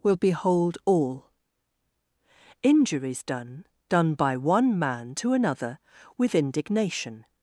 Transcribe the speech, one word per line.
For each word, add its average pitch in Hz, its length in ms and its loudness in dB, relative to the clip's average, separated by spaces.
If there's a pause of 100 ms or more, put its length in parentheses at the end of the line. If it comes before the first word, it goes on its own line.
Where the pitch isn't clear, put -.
will 196 140 2
behold 175 680 0
all 139 440 0 (1300)
Injuries 170 600 2
done 127 420 -10 (240)
done 165 240 4
by 135 240 0
one 196 400 2
Man 127 380 -4
to 240 200 -2
another 151 460 -2 (380)
with 247 180 0
Indignation. 147 920 -2 (140)